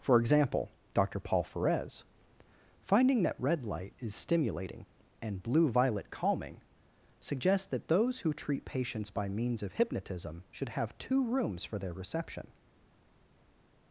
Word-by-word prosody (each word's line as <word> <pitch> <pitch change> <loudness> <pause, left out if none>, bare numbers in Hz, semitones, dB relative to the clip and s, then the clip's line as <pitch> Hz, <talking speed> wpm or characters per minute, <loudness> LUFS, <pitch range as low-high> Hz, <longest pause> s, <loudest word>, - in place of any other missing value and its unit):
For 125 -3 +7
example, 140 +3 +3 0.2
Doctor - - +2
Paul - - +1
Ferez, - - -1 0.7
finding 250 +3 +5
that - - +1
red 145 +2 +1
light 95 -2 -6
is 110 -5 -3
stimulating 155 - 0 0.3
and 100 -4 -5
blue 155 +6 +4
violet 125 -4 +2
calming, - - -2 0.6
suggests 190 +8 +2
that - - -4
those 235 +10 +3
who 160 -4 +1
treat 145 -1 -3
patients 120 -5 -3
by 100 0 -2
means 115 +3 -1
of 100 - -5
hypnotism 90 - -2
should 135 - -6
have 115 -1 -3
two 265 0 +1
rooms 235 - -1
for 105 - -4
their 95 -3 -5
reception. 95 - -5
125 Hz, 140 wpm, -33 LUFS, 100-170 Hz, 0.7 s, For